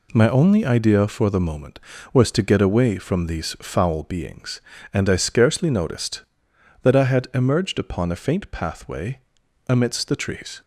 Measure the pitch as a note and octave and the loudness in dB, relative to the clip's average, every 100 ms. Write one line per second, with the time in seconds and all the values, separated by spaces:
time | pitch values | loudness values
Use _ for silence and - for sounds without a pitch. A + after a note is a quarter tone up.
0 | _ A#2 A2 C3 F3+ G#3 C#3+ A#2+ A2 G2+ | _ 2 4 4 4 4 2 2 4 4
1 | G#2 - G#2+ G2 E2+ D2+ C#2+ - - - | 2 0 0 0 -4 -6 -14 -20 -20 -20
2 | - C#3 A2 - G2 G2+ G2 A2 B2+ F2+ | 0 2 2 0 2 2 4 2 0 -2
3 | - F#2 E2 E2 - - - - F2+ D#2 | -4 -4 -4 -6 -8 -12 -6 0 0 -2
4 | D2 F2+ A#1+ G1+ - - - - - G2+ | -6 -8 -8 -14 -16 -16 -18 -20 -6 -2
5 | G2 F2+ - - B2 - E3+ A2+ D#2+ - | 2 0 0 2 2 2 -2 -2 -4 -8
6 | - - _ _ _ _ _ _ C3 C3 | -10 -12 _ _ _ _ _ _ 2 4
7 | C3 C3 - B2 B2+ D3+ F#3+ - - - | 4 0 0 0 0 0 -2 -6 -6 -4
8 | F2 F2 - F3+ - - E2+ - - C2 | -4 -2 -2 -4 -6 -8 -8 -8 -12 -10
9 | F#2+ C3 _ _ _ _ - B2 A#2+ - | -8 -10 _ _ _ _ -2 0 0 -4
10 | - C#3+ - - - - | -4 -4 -4 -10 -14 -18